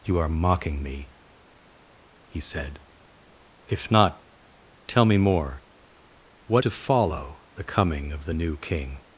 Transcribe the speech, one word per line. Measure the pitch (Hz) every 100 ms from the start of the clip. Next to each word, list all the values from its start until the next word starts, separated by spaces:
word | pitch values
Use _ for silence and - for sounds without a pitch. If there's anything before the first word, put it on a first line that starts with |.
"You | - 87
are | 78
mocking | 80 90 90 82 71
me," | 69 67 65 - - - - _ _ - _ - _ _ -
he | 80
said. | - 80 71 73 - _ - - - - - _ -
"If | 92 -
not, | 110 95 - - _ - - - _ -
tell | 123 110
me | 101
more. | 98 92 71 69 - _ _ _ - - _ _ -
What | 117
to | 110
follow | - - 131 95 69 67 78 - -
the |
coming | - - 92 76 71
of | 73 78
the |
new | 80 82 73
king?" | - 82 67 67 -